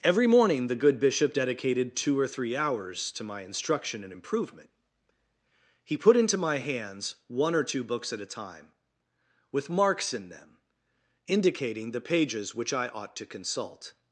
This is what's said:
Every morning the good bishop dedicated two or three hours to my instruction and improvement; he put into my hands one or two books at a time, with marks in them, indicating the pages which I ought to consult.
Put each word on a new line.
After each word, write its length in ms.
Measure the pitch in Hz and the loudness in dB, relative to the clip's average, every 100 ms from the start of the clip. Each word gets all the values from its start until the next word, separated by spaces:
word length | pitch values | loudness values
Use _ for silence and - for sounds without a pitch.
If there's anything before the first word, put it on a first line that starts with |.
Every 220 | 170 185 | 4 4
morning 400 | 240 240 220 139 | 8 8 6 2
the 100 | 123 | 0
good 240 | 120 143 123 | 4 4 6
bishop 360 | 135 - 147 | 2 4 0
dedicated 600 | 139 127 123 135 127 123 | 2 -2 0 0 0 -2
two 240 | - 151 139 | -2 0 0
or 80 | 131 | 0
three 300 | - 120 127 | -2 -4 -2
hours 560 | 151 117 92 90 - | -2 -2 -6 -8 -8
to 100 | - | -8
my 200 | 107 101 | -10 -10
instruction 600 | 95 98 - 147 - 113 | -10 -8 -2 -2 -2 -10
and 120 | 95 | -10
improvement; 580 | 90 - 220 185 - - _ _ _ _ _ _ _ _ _ _ _ | -16 -4 -4 -4 -10 -20 _ _ _ _ _ _ _ _ _ _ _
he 140 | _ 151 | _ 4
put 180 | 202 240 | 6 6
into 220 | 226 190 | 4 0
my 200 | 165 143 | 0 -2
hands 580 | 139 127 104 98 - - _ | -4 -6 -8 -10 -12 -12 _
one 300 | 123 156 165 | 0 2 2
or 80 | |
two 180 | 131 135 | 0 -4
books 300 | 117 120 - | -4 -6 -4
at 80 | 107 | -8
a 60 | 98 | -10
time, 420 | - 98 80 73 _ _ _ _ _ _ _ _ | -12 -12 -14 -20 _ _ _ _ _ _ _ _
with 200 | 139 139 | -6 -2
marks 440 | 175 196 190 - | 2 2 2 -4
in 140 | 117 90 | -6 -10
them, 300 | 80 - _ _ _ _ _ _ _ - | -18 -20 _ _ _ _ _ _ _ -2
indicating 640 | 196 185 - 127 110 113 | 2 2 2 -4 -4 -6
the 100 | 120 | -8
pages 540 | - 170 151 113 104 | 0 2 2 -2 -6
which 180 | - 117 | -6 -4
I 180 | 135 123 | -2 -4
ought 260 | 110 101 - | -8 -12 -12
to 100 | 107 | -12
consult. 680 | 101 90 - 98 82 - _ _ | -10 -6 -6 -6 -12 -20 _ _